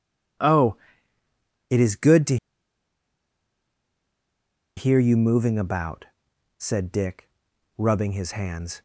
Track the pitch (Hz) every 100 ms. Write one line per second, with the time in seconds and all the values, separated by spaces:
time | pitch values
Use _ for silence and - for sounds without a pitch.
0 | _ _ _ _ 143 156 120 - _ _
1 | _ _ _ _ _ _ _ 123 120 101
2 | 143 165 147 123 _ _ _ _ _ _
3 | _ _ _ _ _ _ _ _ _ _
4 | _ _ _ _ _ _ _ - 131 131
5 | 120 117 113 120 117 110 90 92 82 -
6 | - _ _ _ _ _ - 107 90 101
7 | 95 - _ _ _ _ _ - 110 104
8 | 104 98 90 107 95 82 85 -